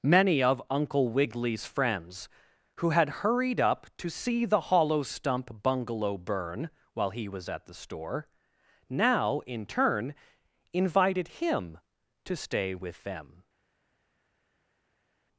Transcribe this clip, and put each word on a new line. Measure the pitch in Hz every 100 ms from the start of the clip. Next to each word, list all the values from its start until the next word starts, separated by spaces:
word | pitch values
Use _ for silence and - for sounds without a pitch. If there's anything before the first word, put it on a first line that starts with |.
Many | 139 180 196 147
of | 127 135 -
Uncle | 139 147 143 123
Wiggily's | 117 139 120 120 110 -
friends, | - 127 98 85 92 - _ _ _ _ -
who | 170
had | 156 147 -
hurried | 208 247 254 190
up | 110 131 - -
to | 170
see | - - 240
the | 233 190
hollow | - 180 156 156
stump | 135 - 139 127 127 110
bungalow | 131 131 117 113 104 98
burn, | 90 98 85 90 156 _ _
while | - 101
he | 107 104
was | 95 87
at | 82 -
the |
store, | - - 82 82 131 - _ _ _ _ _ _
now, | 131 233 214 107 143
in | - 117 104
turn, | - 262 113 123 - _ _ _ _ _
invited | 180 185 175 190 185 160
him | - 339 147 87 82 _ _ _ _
to | -
stay | - - 110 95
with | 92 90 -
them. | 101 87 71 85 _ _ _ _ _ _ _ _ _ _ _ _ _ _ _ _ _ _ _